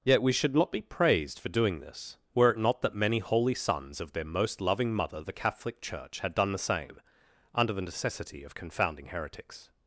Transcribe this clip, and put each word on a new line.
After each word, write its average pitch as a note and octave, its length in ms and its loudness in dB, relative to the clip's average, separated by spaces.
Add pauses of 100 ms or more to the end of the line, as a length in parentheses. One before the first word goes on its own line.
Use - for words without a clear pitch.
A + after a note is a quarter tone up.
Yet C3 180 6
we B2+ 100 4
should C3+ 240 0
not D#3+ 160 4
be A2 100 -4
praised F#2+ 580 2
for - 100 -6
doing F#2+ 300 2
this, - 380 -14 (160)
were A#2+ 180 8
it A2 60 -4
not A2+ 240 2
that - 140 -2
many G#2+ 240 2
holy A#2+ 340 2
sons C#2+ 480 -4
of E2 120 -8
their D#2+ 120 -4
most E2+ 340 -2
loving G2+ 340 2
mother D#2+ 280 -2
the D#2+ 140 -8
Catholic - 480 -4
Church - 380 -10
had F2+ 140 -4
done G2+ 180 2
the F#2+ 60 -2
same - 440 -4 (520)
under A2+ 200 2
the G2 80 -2
necessity E2+ 600 -6
of - 100 -18
confounding E2 540 -4
heretics." - 640 -10 (160)